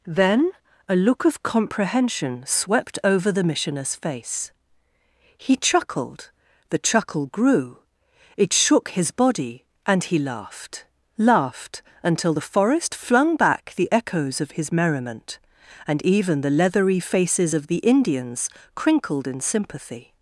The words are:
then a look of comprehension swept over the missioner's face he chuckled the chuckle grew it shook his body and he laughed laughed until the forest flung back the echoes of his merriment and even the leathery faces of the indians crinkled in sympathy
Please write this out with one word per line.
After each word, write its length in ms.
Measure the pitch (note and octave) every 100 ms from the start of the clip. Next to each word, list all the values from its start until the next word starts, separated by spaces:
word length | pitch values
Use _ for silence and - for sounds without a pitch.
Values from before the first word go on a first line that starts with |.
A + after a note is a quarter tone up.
then 460 | - E3 F#3 A3 F4 - _ _ -
a 60 |
look 300 | F#3 G3 B3+
of 180 | E4+ -
comprehension 1000 | - A3+ G#3+ - F#3 A#3 B3 - C#3 B2 C3
swept 500 | - - - - -
over 280 | G3+ G3 G3
the 120 | G3
missioner's 500 | F3 C#3+ - C#3+ C3+
face 580 | - E3+ B2+ - - - _ _ _ _ _ _ _ _ _
he 180 | -
chuckled 760 | C4 - F4+ - D#3 A#2+ - - _ _ _ _
the 100 | D#3
chuckle 480 | - A3+ - E3 C#3
grew 500 | - C4 G3+ B2 B2 _ _ _ _ _
it 160 | - G3+
shook 380 | - - D4 -
his 220 | - E3+
body 540 | - B3+ A3+ B2 A#2+ _ _
and 200 | - F#3+
he 120 | - E3+
laughed 680 | C#3 A#2 G2 - - - - _ _ -
laughed 680 | A3 G#3+ C3 - - - _ _
until 320 | F3 D#3+ F3
the 160 | D3+ -
forest 480 | G3+ G3+ D#4 -
flung 400 | - - A#3+ D#4
back 380 | D#4+ F3+ - -
the 160 | - F3+
echoes 480 | A#3 - F3 C#3 -
of 140 | D3+
his 180 | - D3+
merriment 680 | E3+ E3 C#3+ B2 A2+ - - _ _ - -
and 160 | - D3
even 400 | - G3+ F#3 D3
the 80 | C#3
leathery 500 | D3 F3+ G3+ F#3+ F#3
faces 540 | - F#3+ F3+ - E3+
of 120 | D#3 D3+
the 140 | F3
indians 680 | A3+ C4+ A#3 C3 B2 A#2+ - - - -
crinkled 500 | - - - C#3+ C3
in 160 | C3
sympathy 720 | - D3+ - - - A#2 - _